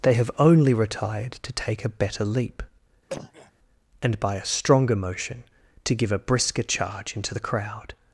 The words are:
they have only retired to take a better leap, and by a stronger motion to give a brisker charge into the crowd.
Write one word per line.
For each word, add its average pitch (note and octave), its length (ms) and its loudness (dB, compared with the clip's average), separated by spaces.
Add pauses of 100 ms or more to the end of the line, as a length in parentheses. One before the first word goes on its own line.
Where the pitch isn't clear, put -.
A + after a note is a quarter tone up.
they C3 120 6
have A#2 240 0
only D3+ 340 8
retired A2 600 -2 (100)
to - 100 -12
take - 320 -4
a A#2 40 0
better - 360 -2
leap, A#2 380 -2 (1400)
and A2+ 180 0
by G2 180 -2
a F#2 80 -10
stronger C3 500 4
motion F#2+ 500 -6 (400)
to - 100 0
give A2 160 0
a G2 80 0
brisker - 440 0
charge G2 520 -6
into G2+ 200 -8
the G2+ 80 -6
crowd. G#2+ 540 -6 (180)